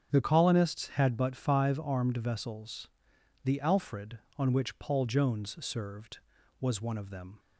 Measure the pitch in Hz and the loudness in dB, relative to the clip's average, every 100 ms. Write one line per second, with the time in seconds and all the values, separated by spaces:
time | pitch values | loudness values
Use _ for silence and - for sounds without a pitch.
0 | _ 143 - 156 175 175 175 - - - | _ 0 4 4 6 6 4 -2 -6 0
1 | 131 117 131 131 - 139 139 139 151 131 | 2 2 -2 -2 0 2 2 -2 -2 0
2 | 123 120 113 113 120 107 107 - - _ | 0 0 -4 -4 -6 -10 -12 -16 -16 _
3 | _ _ _ _ 127 139 147 190 - 104 | _ _ _ _ -2 2 4 4 0 -10
4 | 104 113 _ - 131 131 127 - - 139 | -10 -14 _ -2 2 2 0 -8 -2 0
5 | 123 127 139 110 101 - - 120 101 101 | 2 2 2 0 -6 -10 -8 -6 -8 -12
6 | 110 - _ _ _ _ 131 107 113 107 | -16 -20 _ _ _ _ -4 -2 -4 -6
7 | 98 95 92 107 _ | -6 -10 -12 -16 _